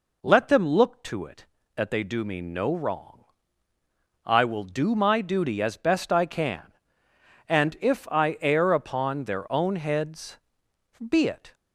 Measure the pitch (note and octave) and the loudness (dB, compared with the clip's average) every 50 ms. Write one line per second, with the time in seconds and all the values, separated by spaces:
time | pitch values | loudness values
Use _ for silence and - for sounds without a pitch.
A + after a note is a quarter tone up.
0 | _ _ _ _ - B2 F3+ B3+ B3+ - C#4+ B3+ F3+ C#3+ D3 G3 B3 - - _ | _ _ _ _ 4 4 4 4 6 4 4 4 4 4 4 4 4 2 0 _
1 | - - B2+ G2 E2 C#2+ - - - _ _ _ _ _ _ - G#2+ - - G#2+ | -12 -8 -8 -8 -8 -10 -14 -20 -20 _ _ _ _ _ _ -6 -4 -2 -2 -4
2 | A2 F#2 A#2 A#2 G#2+ G#2 F#2+ F2+ F2 E2+ E2+ F2+ G2 B2+ E3+ F3 D3 A2+ F#2 D#2 | -4 -2 -4 -4 -4 -4 -6 -6 -8 -6 -4 -4 -2 -2 -2 -2 -4 -4 -6 -6
3 | D2 - - - _ _ _ _ _ _ _ _ _ _ _ _ _ _ _ _ | -12 -20 -20 -20 _ _ _ _ _ _ _ _ _ _ _ _ _ _ _ _
4 | _ _ _ _ _ - A2+ A#2 B2 A#2 A2+ G#2+ G2+ F#2 F#2 C3 C#3+ G#3+ A#3 G#3+ | _ _ _ _ _ 2 4 4 4 2 -2 -6 -8 -6 -4 -2 -2 0 0 0
5 | G3+ G3+ G#3+ A#3 G3+ E3+ F#3+ F#3+ F3 C#3 G#2+ G2+ G#2 A2+ - - - D#3+ F#3 F3+ | 2 2 2 0 -2 -2 -2 -2 -2 -2 -2 -2 -2 -2 -4 -2 0 0 0 0
6 | - - F3+ E3+ F3 D#3+ - - D#3+ C3+ F#2+ D#2+ - - _ _ _ _ _ _ | 0 0 0 0 0 -2 -4 -4 -4 -4 -4 -8 -12 -20 _ _ _ _ _ _
7 | _ _ _ _ _ _ - _ _ - E3 D3+ D3 D#3 - - - B3 C4+ - | _ _ _ _ _ _ -20 _ _ 0 2 2 2 2 -2 -2 0 0 0 0
8 | - - D3+ D#3 D#3 D#3 D#3+ - - C#3+ D3 D#3 E3+ F#3 F3+ D3 - - - C3 | -4 -2 0 2 2 2 0 -2 0 2 2 2 4 2 2 0 -2 -4 -4 -2
9 | C3 C3+ C#3 C#3+ C3+ G#2+ G2 F#2+ - - B2 D3 E3+ F#3 G3+ F3 D3+ D#3 D3 D3+ | -2 -2 -4 -6 -4 -4 -6 -6 -4 -2 -2 -2 0 -2 -4 -4 -4 -2 -2 -2
10 | D#3 D#3 D#3 - - - - _ _ _ _ _ _ _ _ _ _ _ _ _ | -4 -6 -10 -16 -16 -18 -18 _ _ _ _ _ _ _ _ _ _ _ _ _
11 | A#3 A#3 - D#4+ C#4+ C#3 - - - - _ _ _ _ | -4 0 2 2 2 2 -2 -6 -16 -20 _ _ _ _